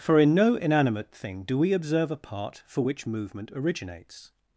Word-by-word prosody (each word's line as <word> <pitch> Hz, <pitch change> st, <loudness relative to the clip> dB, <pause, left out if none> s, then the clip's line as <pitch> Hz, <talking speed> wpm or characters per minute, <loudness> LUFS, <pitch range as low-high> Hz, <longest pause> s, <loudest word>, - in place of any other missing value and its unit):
For 160 Hz, -2 st, +5 dB
in 150 Hz, 0 st, +7 dB
no 215 Hz, +7 st, +5 dB
inanimate 145 Hz, -, +1 dB
thing 95 Hz, -2 st, -11 dB
do 130 Hz, +8 st, -2 dB
we 175 Hz, +5 st, +3 dB
observe 160 Hz, -3 st, 0 dB
a 155 Hz, -, -5 dB
part 100 Hz, -4 st, -11 dB
for 140 Hz, -, -3 dB
which 140 Hz, +2 st, -3 dB
movement 105 Hz, -1 st, -8 dB
originates. 95 Hz, -, -6 dB
140 Hz, 185 wpm, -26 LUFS, 105-160 Hz, -, in